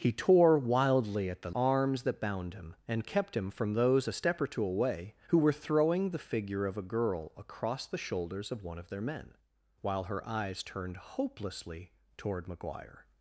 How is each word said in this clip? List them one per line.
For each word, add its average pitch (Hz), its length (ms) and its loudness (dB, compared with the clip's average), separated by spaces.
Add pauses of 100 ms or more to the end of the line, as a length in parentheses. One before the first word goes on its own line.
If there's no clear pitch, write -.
He 127 100 4
tore 170 460 8
wildly 120 720 2
at 90 140 -8
the 87 120 -6
arms 135 480 2
that - 180 -2
bound 95 320 -4
him 82 220 -12 (120)
and 113 200 -2
kept - 280 -2
him 95 140 0
from 104 240 -2
those 127 340 4
a 113 40 -2
step 170 320 -2
or 135 60 0
two - 140 -4
away 98 520 -2 (160)
who 170 80 6
were 151 160 6
throwing 160 560 2
the 170 160 -8
figure 98 400 -2
of 95 100 -2
a 92 140 -6
girl 101 480 -2
across 117 480 -6
the 185 120 -8
shoulders 92 540 -4
of 113 100 -6
one 85 160 -8
of 87 120 -12
their 98 100 -6
men, 135 360 -6 (440)
while 98 240 0
her 98 240 -4
eyes 104 340 -4
turned 92 360 -8
hopelessly 92 920 -6 (260)
toward 92 260 -4
McGuire. 87 600 -10 (160)